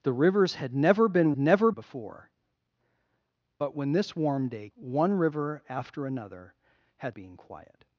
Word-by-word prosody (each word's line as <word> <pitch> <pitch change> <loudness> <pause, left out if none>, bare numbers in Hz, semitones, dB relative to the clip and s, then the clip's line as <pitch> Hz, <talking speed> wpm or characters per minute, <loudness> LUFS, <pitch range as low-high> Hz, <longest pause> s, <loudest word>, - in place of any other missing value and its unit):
The 135 - 0
rivers 185 +7 +3
had 135 -5 -9
never 200 +11 +5
been 170 -7 +3
never 200 +11 +5
before, 130 - -13 1.3
but 145 -2 -5
when 140 -1 -4
this 195 +3 -1
warm 140 -5 -1
day 105 -3 -13
one 150 +9 -1
river 150 -4 -2
after 135 +2 -8
another 100 -8 -11 0.4
had - - -9
being 95 -3 -19
quiet. - - -22
145 Hz, 145 wpm, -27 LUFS, 130-175 Hz, 1.3 s, never